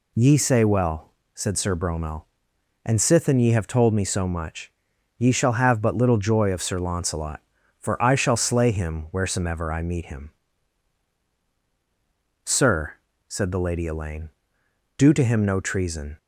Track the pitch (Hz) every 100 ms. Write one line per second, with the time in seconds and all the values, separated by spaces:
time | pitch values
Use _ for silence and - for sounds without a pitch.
0 | _ - 127 147 - 123 110 98 87 78
1 | - _ _ - 107 95 104 87 90 82
2 | 80 78 _ _ _ _ _ _ - 110
3 | - 165 - 131 117 113 98 123 117 107
4 | 95 104 92 87 78 - - _ _ _
5 | _ _ 120 120 131 113 127 113 110 107
6 | 123 113 98 110 101 90 - 90 90 87
7 | 87 78 76 76 _ _ _ _ - 101
8 | 120 135 - 117 - 120 120 101 85 80
9 | 78 95 95 - 87 82 80 80 85 87
10 | - 69 73 _ _ _ _ _ _ _
11 | _ _ _ _ _ _ _ _ _ _
12 | _ _ _ _ - - 135 82 73 -
13 | _ _ _ - 95 95 90 85 82 78
14 | 78 78 80 _ _ _ _ _ _ -
15 | 139 151 117 117 101 95 - 98 90 80
16 | 73 76